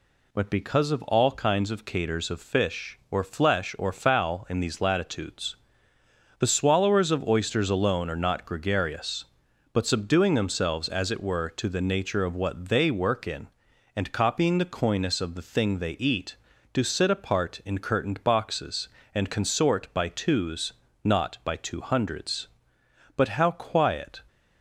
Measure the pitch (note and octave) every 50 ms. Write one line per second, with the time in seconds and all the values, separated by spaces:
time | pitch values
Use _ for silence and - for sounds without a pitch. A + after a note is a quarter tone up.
0 | _ _ _ _ _ _ _ G#2 G2+ - G#2 G2 G2+ - - D3 D3+ D3 D3+ B2
1 | - - G#2+ A2+ A#2+ C#3 C3+ - - A2 G2 G2+ G2+ G2+ A2 G2+ - - - F#2
2 | E2+ D#2+ E2 E2 - - F2+ D#2+ - - - C3 A2 E2 - - - - - _
3 | _ _ - G2 F#2 - - - D3+ D#3 A#2+ F2+ F#2 - - - G2 F#2+ F2+ -
4 | - C3 C3 A#2+ F2+ E2 E2+ F#2 - - F2+ F#2 F2 E2+ D#2+ - F#2+ F#2+ F#2+ F2+
5 | E2 - - - D#2 - - - - - - _ _ _ _ _ _ _ _ _
6 | _ _ _ _ _ _ _ _ B2+ A#2+ - - - D3 D3+ F3 G3 G3+ G3+ G3
7 | F#3 D#3 D#3+ C#3 B2 A2+ A2 A2 G#2 - - A2+ G2+ F#2+ G2+ F#2 G2+ G2+ F#2 F2
8 | F2 E2 E2 E2+ F2 F2+ F2 - - - F2+ D#2+ D#2+ G2 G2+ G2 F2 D#2+ D2 -
9 | - - - - - _ _ _ _ _ _ _ _ _ _ A#2 A2+ - C3 A2
10 | G2+ G#2 D3 E3+ G3 G3+ E3 A#2 G2 F#2 - - G2 E2+ D#2 D#2+ D#2 - F2 F#2+
11 | F#2+ F#2 A2+ - G2 G2 F#2 E2+ E2 D#2+ - - - G2+ F2+ F2+ F2+ F#2 F#2+ G2
12 | F#2+ - - G#2 F#2+ F2+ F2 F2+ F#2 F2 - F2 F2+ F2+ A2+ B2+ D#3+ E3 B2 F#2+
13 | F2+ G2+ B2+ - - F2+ D#2 C#2+ D#2+ - _ _ _ _ _ _ _ _ _ G#2
14 | F#2+ - - - A2+ A#2 - - E3+ E3+ F3 F3+ F3 F3 - - B2+ A2+ G#2 F#2+
15 | F#2 F2+ - - F#2+ F2 E2+ F2+ E2+ - - B2 A2 G#2 G2 F2+ F2+ E2 E2 -
16 | A#2+ C#3+ B2+ F2 - - - _ _ _ _ _ _ _ _ C3+ B2 - - -
17 | F3+ F#3+ G3 G3 - - G#2 F#2 F2 E2 - - - G2+ G2 G2 - - A2+ G2
18 | - G2+ G2 - _ A#2+ A#2 A2 G#2+ - - - D2+ D2 - - - - _ -
19 | - _ _ G#2 G2 - - A2 G2 - - - D#3 D3 A2 F2+ - - _ F#2
20 | F2 F2 - - - - D#3 A2+ F2 E2 D#2+ - - - - _ _ _ _ _
21 | _ G#2+ G#2+ F#2 D2+ - - - _ E2 E2 D#2+ - - - E2 - - C3 B2+
22 | A2 F2 D#2 - - - - - - - _ _ _ _ _ _ _ _ _ _
23 | _ _ _ - C3+ - G#2 B2+ E3 F3 F3 - - - - E3 D3+ B2+ E2+ C#2+
24 | C#2 - - - - _ _ _ _ _ _ _